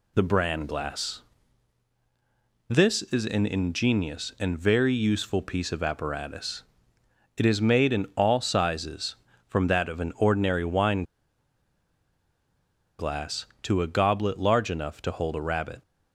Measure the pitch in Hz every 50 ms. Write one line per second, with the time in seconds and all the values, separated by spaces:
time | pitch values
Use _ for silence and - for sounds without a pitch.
0 | _ _ _ 107 95 87 98 95 87 85 80 80 76 73 76 73 71 73 - -
1 | - - - - _ _ _ _ _ _ _ _ _ _ _ _ _ _ _ _
2 | _ _ _ _ _ _ _ _ _ _ _ _ _ _ 117 143 185 226 - -
3 | - - - 123 110 107 107 104 104 101 92 98 92 87 85 - 120 123 120 104
4 | 90 76 73 71 - - - _ 101 92 87 80 85 101 107 120 127 131 127 120
5 | 110 107 104 98 - - - 95 - - - 90 87 - 87 80 80 78 76 -
6 | 78 76 71 73 71 71 - - - - - - - _ _ _ _ _ _ _
7 | _ _ _ _ _ _ _ - 113 113 107 101 107 110 120 123 139 135 123 101
8 | 95 - _ - 101 107 120 127 - - - 101 87 85 82 80 85 78 76 -
9 | - - - _ _ _ _ _ _ _ - 101 92 87 92 90 87 82 82 85
10 | 87 82 - - 107 104 104 101 98 95 92 87 85 85 87 95 101 107 101 95
11 | 87 - _ _ _ _ _ _ _ _ _ _ _ _ _ _ _ _ _ _
12 | _ _ _ _ _ _ _ _ _ _ _ _ _ _ _ _ _ _ _ -
13 | 82 76 73 73 73 71 - - - _ _ _ - - 101 90 87 80 82 101
14 | 98 101 104 101 104 101 - - 92 98 113 120 107 - 87 80 76 76 - -
15 | - 87 - - 85 80 78 78 76 80 82 80 78 - 82 - _ _ _ _
16 | _ _